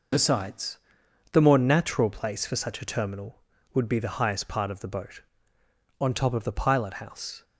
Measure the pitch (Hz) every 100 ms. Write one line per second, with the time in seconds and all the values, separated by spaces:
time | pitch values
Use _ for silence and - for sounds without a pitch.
0 | _ 143 - 120 95 - - - _ _
1 | _ _ _ 160 151 139 127 156 - -
2 | 110 - 110 104 - 123 - - - -
3 | 104 101 101 - _ _ _ 135 113 117
4 | 98 - 113 98 - 117 98 98 98 98
5 | - - _ _ _ _ _ _ _ _
6 | 135 123 127 120 107 104 - 135 101 -
7 | - - - - _